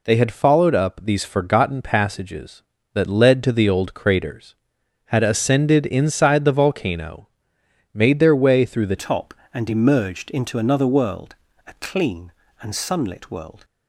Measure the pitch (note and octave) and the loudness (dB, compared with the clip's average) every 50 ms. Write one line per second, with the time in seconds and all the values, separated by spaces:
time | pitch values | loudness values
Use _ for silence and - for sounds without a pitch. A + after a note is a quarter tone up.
0 | _ - A2+ A2+ A#2+ A2+ - - - C#3+ D3 D#3+ F3 E3+ C#3 F#2+ F#2 F#2 _ - | _ 0 2 2 2 0 -2 0 2 4 4 4 4 2 2 0 0 -2 _ -8
1 | F2+ G#2+ G#2 F#2+ - - - G2+ F#2 F#2 G#2+ A2 C3 - C3+ C3 - - - G#2 | -4 -4 -4 -4 -4 -4 -6 -6 -2 0 2 2 2 0 -2 -10 -6 -2 0 0
2 | G#2 G2+ - - F#2+ F#2 F2+ D2+ - - - - _ _ _ _ _ _ _ G#2 | 0 -2 -4 -10 -14 -12 -12 -14 -14 -16 -20 -20 _ _ _ _ _ _ _ -4
3 | F#2 F#2 G2 G#2+ A#2 B2+ C3 C3 A#2+ C3 A#2 A#2 A2 G2+ F#2+ F#2 F#2+ F#2 - - | -2 -2 2 4 6 6 4 4 0 -2 2 2 2 2 2 0 -2 -4 -8 -2
4 | - G2+ F#2+ F2+ - D2+ - - _ - _ _ _ _ _ _ _ _ _ _ | 0 0 0 0 -2 -6 -12 -14 _ -20 _ _ _ _ _ _ _ _ _ _
5 | _ _ - A2+ A2 G#2 A2 - - - C3+ C#3 D3+ D3 D#3 D3+ C#3+ - - B2+ | _ _ 0 0 2 0 0 -2 0 0 2 2 4 4 2 2 2 0 -2 0
6 | D3 D#3 - - D#3+ C#3 D3 D3 C#3+ D3 C3 C#3+ C#3+ D3 C#3 - - G2 E2+ E2 | 0 0 0 0 2 2 2 2 2 0 2 2 0 0 0 -2 -6 -6 -6 -6
7 | D#2 E2 - - G#2 _ _ _ _ _ _ _ _ _ _ _ _ _ _ G#2+ | -8 -12 -14 -18 -20 _ _ _ _ _ _ _ _ _ _ _ _ _ _ 2
8 | A2 B2+ C#3+ D3 D#3+ D#3+ D3+ C3+ C3 C3+ C3 B2+ B2 - - B2 G#2+ F#2+ F#2+ - | 2 2 4 4 4 4 4 4 4 4 4 4 2 0 -2 -4 -2 -2 -4 -6
9 | - - A#2 F2 - _ - _ _ _ - B2+ A2+ A2 A2 A2 A2+ C3 C#3+ C3 | -4 -6 -6 -6 -6 _ -20 _ _ _ -8 -8 -6 -2 0 2 4 4 4 2
10 | G2+ F#2+ F2+ - - - - C#3 B2 - - A#2+ A2 A#2+ C#3+ C3+ C#3 B2+ C3 C#3+ | 0 -4 -8 -12 -14 -8 -6 -6 -6 -6 -6 -4 -2 0 0 0 0 0 2 0
11 | B2+ G2+ F2+ E2+ - - - _ _ _ _ _ _ - - _ - - - F#3+ | 0 -2 -6 -10 -14 -20 -20 _ _ _ _ _ _ -20 -20 _ -16 -8 -4 -4
12 | F3+ B2 F2+ E2 F2+ F2+ _ _ _ _ _ _ - G#2+ G2 - - - F#3 F3 | -4 -4 -4 -8 -14 -20 _ _ _ _ _ _ -14 -10 -10 -10 -6 -6 -4 -4
13 | C3+ F#2+ F2 - - _ - F2+ D#2 D#2 - - _ _ _ _ _ | -4 -6 -8 -12 -14 _ -12 -12 -12 -14 -18 -20 _ _ _ _ _